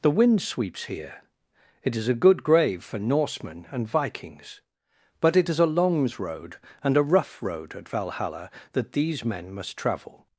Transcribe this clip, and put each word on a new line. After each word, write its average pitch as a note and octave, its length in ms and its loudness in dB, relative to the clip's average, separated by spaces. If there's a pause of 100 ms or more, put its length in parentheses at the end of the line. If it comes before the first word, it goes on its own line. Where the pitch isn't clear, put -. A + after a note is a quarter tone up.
The D#3+ 80 4
wind A3 320 4
sweeps - 440 -6
here. D#2 360 -10 (640)
It A#2+ 120 -2
is A2 120 -2
a B2 80 2
good F3 280 4
grave D3+ 440 2
for - 120 -8
Norsemen G#2 720 -2
and B2 160 -4
Vikings. A2 760 -6 (580)
But D#3+ 160 4
it F3+ 140 6
is D#3 100 0
a E3+ 60 8
longs D#3+ 520 2
road E2 380 -8 (260)
and C#3 140 2
a D3 80 6
rough D3+ 400 0
road E2 320 -6
at F2 140 -12
Valhalla F2+ 600 -6 (220)
that - 220 -2
these D3+ 320 -2
men F#2+ 280 -4
must G2 220 -10
travel. - 500 -6 (140)